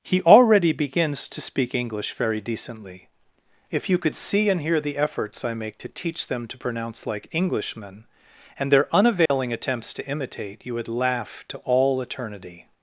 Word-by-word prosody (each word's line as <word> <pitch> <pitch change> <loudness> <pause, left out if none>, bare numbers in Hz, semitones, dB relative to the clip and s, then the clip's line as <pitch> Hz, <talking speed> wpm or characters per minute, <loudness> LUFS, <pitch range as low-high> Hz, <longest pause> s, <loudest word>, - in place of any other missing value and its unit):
He 185 0 0
already 210 -2 +8
begins 150 0 -1
to - - -5
speak 130 -2 -1
English 115 -4 -3
very 110 -1 -2
decently. 110 -4 -5 0.6
If - - -4
you 180 - +4
could 165 -3 -2
see 205 +1 +4
and 185 -4 +1
hear 160 +1 0
the 145 -1 -5
efforts 145 -8 -2
I 120 - -2
make 110 -2 -8
to - - -10
teach 165 -1 -3
them 120 -2 -5
to 130 - -10
pronounce 115 -2 -6
like 105 -1 -6
Englishmen, 110 - -4 0.5
and 140 0 -2
their 140 +1 +4
unavailing 160 - +3
attempts 120 0 -3
to - - -8
imitate, 130 -8 -7
you 125 - -6
would 115 0 -5
laugh 120 0 -3
to - - -7
all 130 +1 +2
eternity. 105 -9 -10
125 Hz, 175 wpm, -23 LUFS, 115-155 Hz, 0.6 s, already